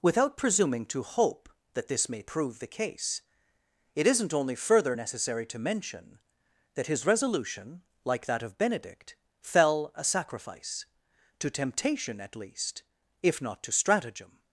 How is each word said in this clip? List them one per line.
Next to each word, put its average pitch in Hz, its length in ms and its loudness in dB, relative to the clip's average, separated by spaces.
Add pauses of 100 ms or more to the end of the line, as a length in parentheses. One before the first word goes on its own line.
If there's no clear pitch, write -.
Without 175 340 4
presuming 160 520 2
to 131 160 -4
hope - 440 2 (260)
that - 140 -4
this - 220 0
may 110 140 -8
prove 139 360 -4
the 120 80 -8
case, - 540 -6 (760)
it 151 120 4
isn't 233 260 4
only 135 220 0
further 143 400 4
necessary 117 540 -4
to 120 120 -12
mention, 123 600 -6 (560)
that - 120 -2
his 143 180 -2
resolution, 180 760 0 (220)
like 123 220 -2
that 117 160 -2
of 110 140 -10
Benedict, 190 600 -4 (240)
fell 156 540 4
a 147 100 -10
sacrifice, - 840 -6 (540)
to 147 100 -2
temptation 135 720 -4
at 101 160 -14
least, - 460 -10 (400)
if 170 180 2
not 110 240 -6
to 123 80 -6
stratagem. 117 680 0 (140)